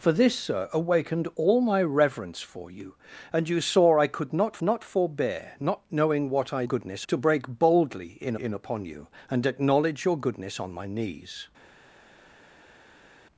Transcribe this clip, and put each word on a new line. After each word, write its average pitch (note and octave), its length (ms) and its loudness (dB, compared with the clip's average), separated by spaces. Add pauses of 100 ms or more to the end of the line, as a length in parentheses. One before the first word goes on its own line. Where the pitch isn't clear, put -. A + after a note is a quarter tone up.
For F3 100 4
this, A#3 220 4
sir, G2 400 -4
awakened E3 640 0
all G3+ 260 4
my G3+ 220 2
reverence C#3 580 0
for F2 300 -14
you; F#2+ 260 -16 (340)
and E3 160 0
you E3+ 140 0
saw E3+ 380 6
I D3 80 4
could C#3+ 260 -6
not G#3 280 0
not A3 220 -2
forbear, C#3+ 760 -2
not D#3 320 -4
knowing D3+ 380 0
what C3 240 -2
I B2+ 140 -2
goodness, A2 440 -6
to F3 100 0
break D3+ 300 0
boldly C3 760 2
in B2 160 -2
in A2+ 140 -4
upon G#2 320 -6
you, D2 240 -12 (240)
and B2 120 0
acknowledge C#3 600 0
your F3+ 120 2
goodness G#2 440 -6
on F#2+ 120 -8
my F2 140 -10
knees. G2+ 640 -8 (1900)